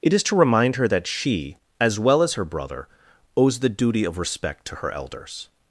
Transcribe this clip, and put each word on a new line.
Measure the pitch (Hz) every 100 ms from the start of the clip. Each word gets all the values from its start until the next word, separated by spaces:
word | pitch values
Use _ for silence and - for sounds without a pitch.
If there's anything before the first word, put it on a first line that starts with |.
It | 160
is | 202
to | -
remind | 196 156 113 123 117
her | 113
that | 95
she, | - - 143 98 69 - _ _
as | 117 107
well | 117 143
as | 165
her | 117
brother, | 85 78 67 65 69 _ _ _ _ -
owes | 131 120
the | 127
duty | 104 120 110
of | 92 85
respect | 85 - 78 -
to | - -
her | 76
elders. | - 67 - - - - _ _